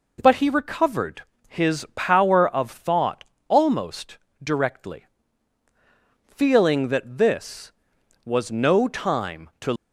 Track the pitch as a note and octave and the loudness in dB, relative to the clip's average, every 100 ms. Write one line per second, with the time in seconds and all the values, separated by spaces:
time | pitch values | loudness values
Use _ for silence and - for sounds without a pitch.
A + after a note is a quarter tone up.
0 | _ - C4 B3+ C#4+ C#4+ - - E4 F#3+ | _ 4 4 4 -2 -2 -6 -2 -2 -2
1 | E2+ - - _ _ - D#3+ D#3 - - | -6 -10 -20 _ _ -2 -2 -2 -10 -10
2 | - F3+ G3 F#3+ F3 C3 A#2+ - - E3+ | 2 2 4 4 2 0 -6 -8 -4 -2
3 | B2 - - _ _ C4+ D#4 E3 F2 - | -2 -6 -20 _ _ 2 2 -2 -4 -12
4 | - - _ _ C3+ D3 C3 - G2 E2 | -18 -20 _ _ -6 -2 -2 -4 -14 -14
5 | _ _ _ _ _ _ _ _ _ _ | _ _ _ _ _ _ _ _ _ _
6 | _ _ _ - C#4 B3+ E3+ D3 C3 C3+ | _ _ _ -2 4 4 4 2 0 -2
7 | A#2+ B2 A3+ G#2 - - - _ _ _ | -4 0 0 0 -8 -18 -20 _ _ _
8 | _ _ A#2 A#2+ A#2 A2+ C3+ F#3+ B3 - | _ _ -4 -4 -2 0 2 2 0 -4
9 | G3+ C3+ F#2+ D#2+ D#2+ _ - A#2+ _ | -4 -4 -6 -12 -18 _ -6 -6 _